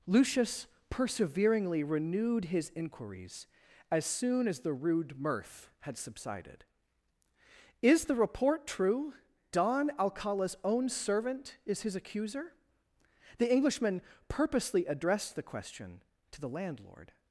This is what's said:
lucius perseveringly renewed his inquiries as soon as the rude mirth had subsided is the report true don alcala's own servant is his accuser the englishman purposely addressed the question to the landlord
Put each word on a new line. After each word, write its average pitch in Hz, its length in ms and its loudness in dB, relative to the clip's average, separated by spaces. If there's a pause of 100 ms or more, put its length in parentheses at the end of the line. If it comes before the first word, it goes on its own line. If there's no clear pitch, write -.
lucius 240 600 4 (220)
perseveringly 196 920 0
renewed 175 640 0
his 165 300 -2
inquiries 101 720 -10 (440)
as 160 140 2
soon 247 420 0
as 175 140 -2
the 160 120 -2
rude 160 460 0
mirth 135 500 -6 (120)
had 135 160 -10
subsided - 680 -10 (1160)
is 311 240 8
the 277 120 0
report 269 500 2
true 254 480 0 (380)
don 254 460 2
alcala's 196 680 -2
own 240 240 2
servant 247 760 -2
is 202 160 -2
his 214 120 -2
accuser 214 600 -6 (840)
the 233 140 4
englishman 240 500 4 (260)
purposely 262 580 2
addressed 165 500 0
the 151 60 -6
question 95 600 -12 (280)
to - 100 -18
the 139 100 -6
landlord 120 640 -10 (180)